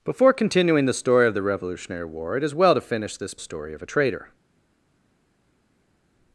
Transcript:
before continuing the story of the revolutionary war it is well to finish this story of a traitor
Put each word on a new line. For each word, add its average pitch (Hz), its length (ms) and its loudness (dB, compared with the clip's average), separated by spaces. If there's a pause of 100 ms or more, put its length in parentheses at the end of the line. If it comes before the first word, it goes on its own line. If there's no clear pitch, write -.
before 254 300 4
continuing 170 540 2
the 120 80 0
story 123 320 4
of 107 80 0
the 101 80 -2
revolutionary 90 640 -6
war 80 280 -8
it 135 80 -4
is 147 120 -6
well 175 180 4
to 123 80 2
finish 107 360 -6
this - 200 -10
story 78 360 -12
of 76 80 -14
a 90 40 -12
traitor 123 460 -2 (2000)